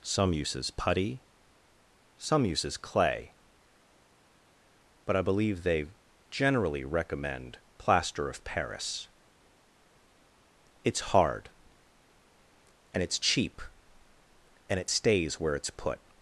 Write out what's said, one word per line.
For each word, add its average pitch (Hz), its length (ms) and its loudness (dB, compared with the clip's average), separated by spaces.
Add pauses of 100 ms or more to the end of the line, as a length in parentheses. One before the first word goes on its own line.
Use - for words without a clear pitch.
"Some 98 300 2
uses 69 380 -4
putty, 98 500 -2 (960)
some - 260 2
uses 80 320 -2
clay, 67 600 0 (1700)
but 95 120 0
I 95 60 4
believe 98 420 2
they 80 240 0 (420)
generally 104 540 0
recommend 71 760 -4 (220)
plaster 78 500 0
of - 140 -12
Paris. - 640 -6 (1800)
It's - 280 0
hard, 71 380 4 (1400)
and 92 80 2
it's - 160 -2
cheap, - 440 0 (1080)
and 95 100 0
it - 120 -6
stays 90 500 2
where 78 160 0
it's - 160 -6
put." - 300 -6 (220)